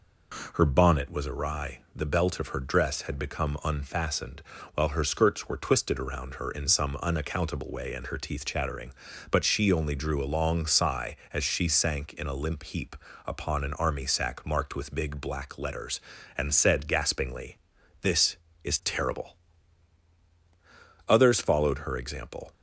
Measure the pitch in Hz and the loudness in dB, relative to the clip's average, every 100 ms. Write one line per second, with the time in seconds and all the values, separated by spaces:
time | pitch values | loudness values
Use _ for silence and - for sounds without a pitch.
0 | _ _ _ - - - 80 69 90 76 | _ _ _ -14 -6 4 6 8 8 6
1 | 69 73 71 69 73 76 69 - _ - | 2 -4 -4 -4 -4 -4 -6 -10 _ -6
2 | 78 85 90 - - 69 67 90 71 - | 0 4 2 2 -4 -6 2 2 2 -2
3 | - 69 69 - 76 73 80 73 71 85 | -6 -6 -6 -2 -2 0 -2 -2 -2 -2
4 | 80 - 65 69 - - - - 73 73 | -2 -4 -6 -12 -16 -18 -8 -2 0 0
5 | 73 - 104 - - 67 - 131 - 67 | -2 4 4 4 -8 -8 2 2 2 -2
6 | 67 65 65 65 64 73 69 - 73 69 | -2 -6 -8 -8 -6 -4 0 2 0 -2
7 | 85 82 71 92 82 71 67 64 64 62 | -2 -2 -2 -2 -2 -2 -6 -6 -6 -6
8 | 67 67 - 71 - 76 67 62 60 - | -6 -8 -4 -6 -4 -2 -4 -6 -10 -16
9 | - - - 92 - - 104 85 76 71 | -18 -16 2 2 2 2 4 4 2 0
10 | 76 73 69 78 80 85 78 - 78 64 | 0 0 0 2 2 2 2 2 2 0
11 | 57 - - 76 - - 85 - 82 73 | -6 -10 -8 -4 -2 0 2 2 2 -2
12 | 71 - 76 69 78 80 - 87 - - | -6 -8 -6 -2 -2 -4 -6 -6 -6 -12
13 | - - - - - 73 71 73 82 71 | -18 -12 -10 -6 -2 -2 -2 0 0 0
14 | 65 - 62 60 - 76 65 - 64 73 | -2 -2 -4 -6 -2 -2 -2 -6 -4 -4
15 | 76 71 71 69 69 - 69 - 57 - | -4 -4 -4 -6 -8 -8 -6 -6 -8 -10
16 | - - - - 71 - 104 82 73 80 | -10 -20 -12 -4 0 4 6 4 2 0
17 | 76 - 65 62 62 - _ _ _ _ | 0 -2 -4 -6 -10 -16 _ _ _ _
18 | 98 85 - - _ _ - 73 - - | 0 2 2 -2 _ _ -4 -4 -2 -2
19 | 65 - - _ _ _ _ _ _ _ | -2 -4 -10 _ _ _ _ _ _ _
20 | _ _ _ _ _ _ _ - - - | _ _ _ _ _ _ _ -20 -20 -16
21 | - 110 127 120 - 76 76 69 69 64 | 4 8 8 6 4 4 4 0 -4 -6
22 | 62 67 57 - - _ | -6 -10 -10 -12 -14 _